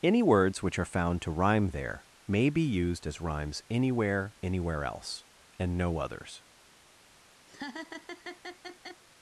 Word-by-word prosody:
Any 215 +9 +6
words 95 - +5
which 90 -6 -1
are 90 - +1
found 85 -1 -1
to 85 - -4
rhyme 100 +4 +4
there - - -7 0.2
may 110 +8 +4
be 165 +2 +2
used 90 - -1
as 75 0 -7
rhymes 75 -3 -4
anywhere 110 -5 +1
anywhere 85 -5 -2
else, - - -7 0.3
and 90 -1 -1
no 85 -2 0
others. - - -8
90 Hz, 125 wpm, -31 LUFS, 85-105 Hz, 0.3 s, Any